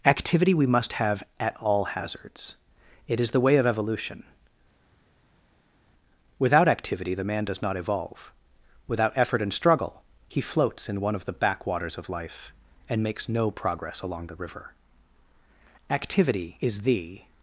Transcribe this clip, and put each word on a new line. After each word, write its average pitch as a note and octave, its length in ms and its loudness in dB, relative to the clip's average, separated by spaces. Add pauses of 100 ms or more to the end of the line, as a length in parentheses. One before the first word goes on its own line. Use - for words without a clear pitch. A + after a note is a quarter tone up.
Activity F3 500 4
we D3+ 100 4
must B2 280 2
have G#2 300 -2 (160)
at A2+ 200 -2
all G2+ 240 2
hazards; - 720 -8 (520)
it A#2 120 0
is A#2+ 120 0
the C3+ 80 4
way C3+ 180 6
of B2 100 4
evolution. G#2+ 560 -2 (2250)
Without D3 280 6
activity F#2 460 -2
the F#2+ 100 -4
man G#2+ 220 -2
does G2 160 -4
not G2 160 -2
evolve F2+ 540 -4 (560)
without A2 280 0
effort B2 240 2
and G#2 140 -2
struggle D#3 480 2 (260)
he C#3+ 140 -2
floats - 480 -2
in G2+ 100 -4
one G#2 140 0
of G2 120 -6
the F#2+ 80 -6
backwaters F2+ 680 -2
of F2 100 -12
life, E2+ 420 -10 (360)
and A2 160 0
makes A2 260 -6
no A2+ 220 0
progress E2 500 -6
along E2+ 240 -8
the E2 100 -14
river. - 380 -12 (1160)
Activity A#2 720 0
is G#2 200 -2
the G2 480 -2 (140)